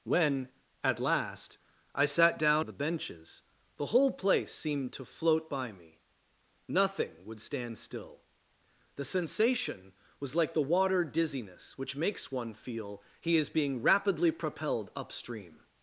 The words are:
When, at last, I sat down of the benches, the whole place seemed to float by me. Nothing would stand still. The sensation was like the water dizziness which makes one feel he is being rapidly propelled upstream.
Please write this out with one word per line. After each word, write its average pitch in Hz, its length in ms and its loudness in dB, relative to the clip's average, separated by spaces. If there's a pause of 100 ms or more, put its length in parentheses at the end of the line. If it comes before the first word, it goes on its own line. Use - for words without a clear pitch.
When, 139 460 0 (340)
at 123 160 0
last, 123 580 -2 (360)
I 139 120 2
sat 165 340 4
down 151 260 2
of 151 60 0
the 107 80 -10
benches, 98 680 -6 (360)
the 143 100 -4
whole 262 240 6
place 165 400 2
seemed 143 420 -2
to 123 120 -8
float 160 440 2
by 127 220 -4
me. 85 280 -20 (680)
Nothing 160 460 0 (100)
would 110 160 -10
stand 120 380 -4
still. 90 460 -8 (720)
The 139 80 -4
sensation 165 880 0 (260)
was 139 160 -4
like 165 180 2
the 160 80 4
water 185 420 2
dizziness 131 720 -4
which 131 200 -4
makes - 340 -2
one 117 220 -4
feel 104 480 -8 (180)
he 165 160 2
is 151 140 2
being 139 320 0
rapidly 175 500 4
propelled 147 640 -4
upstream. 101 680 -8 (180)